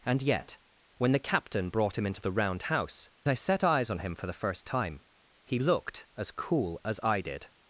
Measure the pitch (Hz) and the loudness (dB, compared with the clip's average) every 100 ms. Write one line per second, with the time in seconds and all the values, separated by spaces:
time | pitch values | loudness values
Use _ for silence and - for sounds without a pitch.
0 | - 127 135 98 - - _ _ _ - | 0 2 2 0 -2 -12 _ _ _ 0
1 | 123 135 - 180 - 107 90 110 107 - | 4 4 2 -2 0 -2 0 2 0 0
2 | 101 98 98 95 101 90 - 156 87 - | -2 -2 -2 0 0 -2 -2 -2 0 -4
3 | - _ 143 127 - 190 185 147 120 90 | -6 _ 0 2 2 2 4 2 0 -2
4 | 95 85 90 - 104 87 - 131 95 71 | -4 -4 -6 -2 -2 -2 -2 -2 -2 -6
5 | _ _ _ _ - 123 143 156 - - | _ _ _ _ -4 0 2 2 -2 -12
6 | - - 104 - - 160 90 82 110 107 | -14 -6 -6 -6 -2 0 0 -4 -4 -2
7 | 110 101 82 71 - _ | 0 0 -2 -8 -12 _